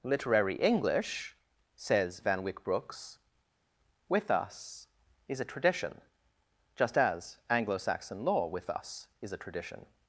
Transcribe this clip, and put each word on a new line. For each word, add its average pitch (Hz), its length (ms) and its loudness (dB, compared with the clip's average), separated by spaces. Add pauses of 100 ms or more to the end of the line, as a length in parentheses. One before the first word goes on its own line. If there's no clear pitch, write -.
"Literary 110 520 4
English," 175 800 0 (380)
says 95 460 0
Van 95 200 0
Wyck 95 220 -6
Brooks, - 560 -4 (880)
"with 208 220 2
us - 560 -2 (400)
is 135 120 -4
a 127 60 -2
tradition, - 560 0 (720)
just 120 220 2
as 92 400 2 (100)
Anglo 110 300 2
Saxon 95 480 -4
law 160 220 2
with 87 200 -6
us - 400 -8 (140)
is 98 120 -8
a 87 40 -8
tradition. - 480 -10 (240)